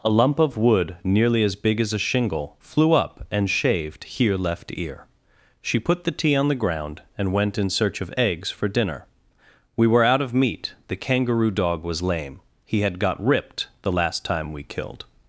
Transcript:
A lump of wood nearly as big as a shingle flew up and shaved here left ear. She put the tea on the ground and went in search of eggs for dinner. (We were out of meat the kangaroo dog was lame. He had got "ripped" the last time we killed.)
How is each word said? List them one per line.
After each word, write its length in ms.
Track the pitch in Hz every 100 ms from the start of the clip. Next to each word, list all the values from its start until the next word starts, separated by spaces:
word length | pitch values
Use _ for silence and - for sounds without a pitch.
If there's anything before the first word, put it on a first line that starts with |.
A 160 | 110 107
lump 200 | 131 147
of 180 | 156 113
wood 400 | 120 104 85 87
nearly 400 | 92 101 117 117
as 120 | 104
big 240 | 92 107 110
as 140 | 110
a 60 | 107
shingle 580 | - 127 117 80 73 _
flew 340 | - - 160
up 340 | 156 78 - -
and 180 | 101 98
shaved 580 | - 135 95 78 -
here 300 | - - 113
left 360 | 95 90 87 -
ear. 320 | - 82 - - _ _ _ _ _
She 180 | - 117
put 280 | - 175 -
the 120 | -
tea 200 | 151 139
on 100 | 143
the 140 | 135
ground 400 | 104 80 73 76 _ -
and 160 | 98
went 240 | 98 104 107
in 120 | 98
search 300 | - 104 -
of 140 | 90 -
eggs 340 | 117 85 90
for 200 | - 104
dinner. 380 | 113 101 71 - _ _ _ _ _ _ -
(We 120 | 113
were 180 | 120 117
out 160 | 135
of 120 | 131
meat 400 | 123 131 - - - -
the 80 | 92
kangaroo 560 | - 127 120 117 110
dog 320 | 98 90 85
was 180 | 85 82
lame. 380 | 92 85 69 65 _ _ _
He 140 | 107
had 180 | 101 90
got 240 | 98 -
"ripped" 460 | 107 127 - - - _
the 100 | 98
last 320 | 90 82 -
time 300 | - 82 78
we 100 | 76
killed.) 400 | 73 - - 60 - _